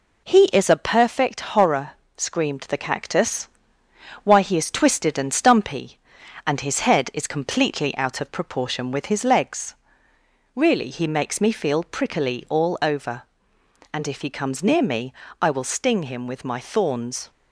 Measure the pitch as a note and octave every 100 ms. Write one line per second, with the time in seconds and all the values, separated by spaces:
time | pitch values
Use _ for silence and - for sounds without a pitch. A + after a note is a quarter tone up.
0 | _ _ - F#4 G4 G3 F#3 D#3+ - A3
1 | A#3+ - C4 - - A3 F3+ C#3 C#3 -
2 | _ - - E3+ D3+ C#3 - - - -
3 | - D#3+ A3+ - - _ _ _ _ _
4 | - - G3+ G3+ F#3 F3 - - D4+ -
5 | D#3+ C#3+ C3+ - B3+ A#3 - C3 - -
6 | _ - - - - C#3+ C#3+ - B3 F3
7 | B2+ - - D3+ C3+ - C#4 - C#3+ -
8 | C3+ - C#3 - E3 - B2+ - B2+ C#3
9 | - G#3 B3 A3+ C#3 - - - _ _
10 | _ _ _ _ _ - E4 G3+ B2+ C3+
11 | D#3+ D3+ C#3 - G#3+ A3 D3+ D3+ - -
12 | C4+ F3 C3 B2 - D#3 E3+ - D#3 C#3+
13 | - A#2+ _ _ _ _ _ _ _ D3+
14 | D3 C3 D3 - C3+ C3 F#3 G#3+ A3 A#2
15 | B2+ - - - E3+ C3+ B2+ - B3+ A3
16 | C#3 B2 B2 C3 C3+ A#2+ - A3 F3 B2
17 | A#2+ - - _ _